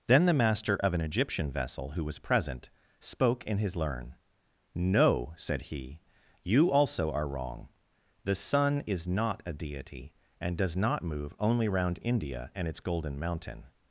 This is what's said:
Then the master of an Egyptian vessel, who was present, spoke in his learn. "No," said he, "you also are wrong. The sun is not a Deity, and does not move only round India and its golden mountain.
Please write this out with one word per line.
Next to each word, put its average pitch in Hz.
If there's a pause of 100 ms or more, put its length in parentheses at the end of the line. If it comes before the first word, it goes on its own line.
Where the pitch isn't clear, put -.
Then 143
the 175
master 110
of 92
an 85
Egyptian 80
vessel, 67
who 78
was 76
present, 76 (300)
spoke -
in 104
his 98
learn. 65 (600)
"No," 90
said -
he, 69 (420)
"you 131
also 123
are 73
wrong. 62 (540)
The 98
sun 143
is 87
not 101
a 85
Deity, 71 (260)
and 87
does 85
not 110
move 73
only 113
round 92
India 73
and 90
its 80
golden 76
mountain. 82 (240)